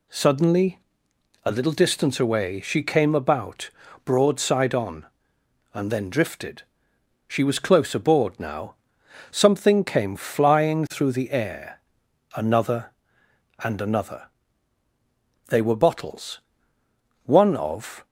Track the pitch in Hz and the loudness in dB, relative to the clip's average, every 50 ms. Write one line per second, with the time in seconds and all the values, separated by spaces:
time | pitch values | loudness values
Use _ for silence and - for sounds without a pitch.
0 | _ _ - - - 151 139 139 165 165 170 180 190 185 - _ _ _ _ _ | _ _ -10 2 2 2 4 4 2 2 4 2 2 0 -2 _ _ _ _ _
1 | _ _ _ _ _ _ _ _ _ 110 104 120 127 160 147 - 180 156 - - | _ _ _ _ _ _ _ _ _ -4 -2 0 -2 -2 2 2 2 2 2 0
2 | 175 143 127 - 135 113 113 107 98 90 98 98 - - - 151 143 - - 160 | 0 -2 0 0 0 0 0 0 -2 -4 -6 -8 -8 -4 -4 -4 -4 0 2 2
3 | 151 151 151 147 127 160 151 127 101 92 - - - - _ _ - - - - | 2 4 0 0 2 2 0 0 -2 -10 -12 -16 -18 -18 _ _ -20 -20 -20 -14
4 | _ - 131 127 135 147 139 - - - 147 131 135 123 - 127 113 98 80 78 | _ 0 2 2 4 2 2 -2 -2 0 0 0 2 0 0 -4 -4 -6 -10 -14
5 | 78 - _ _ _ _ _ _ _ _ _ _ _ _ - 107 101 104 117 110 | -18 -20 _ _ _ _ _ _ _ _ _ _ _ _ -10 -8 -4 -4 -4 -4
6 | 101 92 - 143 165 - - _ - 78 - - - _ _ _ _ _ _ _ | -4 -4 -2 -2 -2 -2 -4 _ -14 -14 -14 -16 -20 _ _ _ _ _ _ _
7 | _ _ _ _ _ _ - - 135 139 127 - - - 190 165 127 - - 113 | _ _ _ _ _ _ -4 -2 -2 0 -2 -4 2 4 4 4 4 0 -6 -2
8 | 104 151 160 147 113 95 - - 85 76 73 78 95 - - _ _ _ _ _ | 2 2 2 2 2 -2 -4 -10 -10 -10 -8 -10 -10 -12 -16 _ _ _ _ _
9 | _ _ - - - - - - - 208 202 - - 208 208 208 185 - - 139 | _ _ -20 -20 -20 -12 -2 4 4 4 4 4 4 4 4 4 0 0 -2 -2
10 | 104 95 98 - - - - - 143 143 151 151 156 156 156 160 156 - - - | -2 -2 -8 -10 -12 -10 -2 2 4 4 4 4 2 0 0 -2 -2 -4 -2 -2
11 | 147 135 120 131 131 - 139 131 107 95 78 71 73 - - _ _ _ _ _ | -2 -2 0 -2 -4 -4 -4 -4 -4 -4 -8 -12 -14 -16 -18 _ _ _ _ _
12 | _ _ _ _ _ _ - - 110 110 117 113 107 - 120 117 113 - _ _ | _ _ _ _ _ _ -8 -4 0 2 2 2 2 0 -4 -6 -6 -12 _ _
13 | _ _ _ _ _ _ _ _ _ _ _ - - 117 110 95 104 104 110 107 | _ _ _ _ _ _ _ _ _ _ _ -8 -6 -6 -4 -4 -4 -2 -2 -2
14 | 98 - - - - _ _ _ _ _ _ _ _ _ _ _ _ _ _ _ | -2 -4 -12 -16 -16 _ _ _ _ _ _ _ _ _ _ _ _ _ _ _
15 | _ _ _ _ _ _ _ _ _ - 131 117 107 113 113 107 170 165 - - | _ _ _ _ _ _ _ _ _ 0 0 2 2 2 2 2 2 2 2 -2
16 | - 78 - - - - - - _ _ _ _ _ _ _ _ _ _ _ _ | -12 -14 -14 -14 -16 -16 -16 -18 _ _ _ _ _ _ _ _ _ _ _ _
17 | _ _ _ _ _ - 131 180 208 208 160 113 73 76 80 107 - - - - | _ _ _ _ _ 4 6 6 6 6 2 0 -4 -6 -6 -8 -10 -16 -18 -20
18 | - _ | -20 _